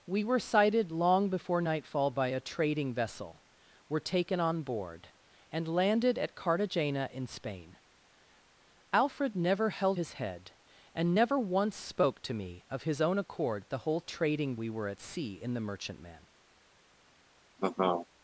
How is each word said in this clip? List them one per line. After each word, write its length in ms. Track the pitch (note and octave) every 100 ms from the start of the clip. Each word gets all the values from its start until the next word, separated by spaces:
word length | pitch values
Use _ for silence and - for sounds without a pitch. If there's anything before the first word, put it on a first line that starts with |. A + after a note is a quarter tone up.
| -
We 160 | G3
were 160 | G#3+ B3
sighted 520 | - A3 G#3 A3 F#3
long 380 | E3 F3 F#3 G3+
before 320 | F3+ - F3
nightfall 480 | E3+ D#3+ - D3 C#3
by 200 | B2+ B2+
a 100 | C3
trading 560 | - - D3+ D3+ C#3
vessel, 480 | A#2+ A2+ - F2+ - _ _ _ - _
were 120 | D#3
taken 400 | - F#3 F3 F3+
on 240 | E3 E3
board, 460 | C3+ A2+ F2+ E2+ - _ _ - -
and 160 | D#3+ E3
landed 500 | E3+ F#3+ A3 B3 -
at 180 | D#3+
Cartagena 720 | - F3+ E3+ G#3 F3 D3 C#3 C3+
in 140 | C3+ B2+
Spain. 500 | - A2+ F#2+ E2+ F#2 _ _ _ _ _ _ _ _ _ _ _
Alfred 440 | G3 C4+ - C#4
never 340 | F#3+ E3+ G3 A3
held 300 | - G3 F#3
his 180 | E3
head, 380 | - A2 F2+ - - _ - -
and 220 | - E3+
never 260 | F#3 A3+ C#4
once 380 | G#3 F3+ G#3 -
spoke 440 | - - D3 -
to 100 | -
me 320 | A2+ F#2 F2 _
of 140 | C3
his 160 | D#3+ C#3+
own 180 | D#3 G3
accord 480 | F#3+ - C#3 G#2 -
the 100 | B2+
whole 220 | - D#3+
trading 560 | - - D#3 D3+ C#3 A#2
we 120 | A2+
were 200 | A2 G#2
at 100 | G2+
sea 420 | - - B2 F#2
in 120 | B2
the 80 | A#2+
merchantman. 640 | G#2+ G2+ - F#2+ F2 D#2+ - _ _ _ _ _ _ _ _ _ _ _ _ - F#2 F#2 F#2 F2 E2+ _